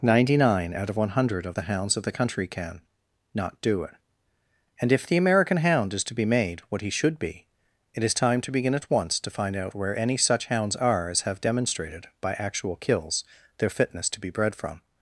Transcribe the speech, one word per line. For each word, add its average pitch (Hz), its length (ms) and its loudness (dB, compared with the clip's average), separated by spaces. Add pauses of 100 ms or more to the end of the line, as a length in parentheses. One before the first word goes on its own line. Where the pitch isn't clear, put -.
Ninety 123 320 6
nine 98 380 4
out 95 160 -2
of 104 80 -4
one 107 140 2
hundred 98 360 0
of 87 100 -6
the 92 120 -4
Hounds 101 300 -2
of 104 80 -6
the 107 80 -2
country 113 340 -2
can 85 360 -10 (520)
not 95 260 -4
do 104 220 0
it. 76 80 -8 (880)
And 123 120 4
if 135 160 2
the 170 80 2
American 185 400 4
Hound 156 360 2
is 98 120 -4
to - 100 -8
be 117 100 0
made 104 440 2
what 101 140 -4
he 101 80 -4
should 156 280 0
be, - 300 -8 (460)
it 110 100 0
is 113 100 0
time 123 280 2
to 131 100 -8
begin 131 240 0
at 143 120 -6
once 107 300 0
to - 120 -8
find 98 260 -4
out 95 180 -6
where 101 240 -4
any 120 180 0
such - 300 2
Hounds 107 300 -2
are 98 340 0
as 90 120 -2
have 98 180 -4
demonstrated, 101 680 -4 (140)
by 95 140 -2
actual 101 420 -4
kills, 82 480 -2 (340)
their 107 120 0
fitness - 400 -2
to - 100 -10
be 95 100 -6
bred 107 240 0
from. 80 280 -10 (200)